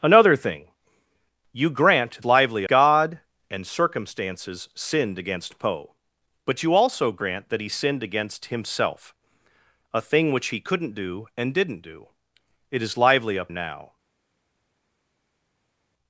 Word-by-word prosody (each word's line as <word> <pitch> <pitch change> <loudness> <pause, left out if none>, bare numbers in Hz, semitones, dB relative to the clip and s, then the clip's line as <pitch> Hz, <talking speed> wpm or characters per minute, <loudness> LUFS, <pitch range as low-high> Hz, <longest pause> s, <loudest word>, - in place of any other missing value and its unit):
Another 220 -6 +9
thing: 75 - -6 0.9
you 150 +7 0
grant 120 -5 +3
lively 120 -5 +4
God 150 - +5 0.3
and 95 -2 -8
circumstances 95 - -4
sinned 110 - -2
against 95 -1 -7
Poe, - - -5 0.5
but 135 +1 -2
you 165 +2 +2
also 250 - +3
grant 100 -2 -6
that - - -3
he 105 - -8
sinned 140 +2 -2
against 105 -1 -6
himself 115 -4 -4 0.8
a 115 - 0
thing 150 +7 +2
which 125 -1 -1
he 115 -4 -5
couldn't 170 - -4
do 95 +1 -9
and 125 +2 -3
didn't 135 - -2
do. 80 -1 -19 0.6
It 130 - -3
is 110 +1 -5
lively 120 -4 +4
up 90 -2 -7
now. 85 -2 -10
115 Hz, 125 wpm, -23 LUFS, 95-145 Hz, 0.9 s, Another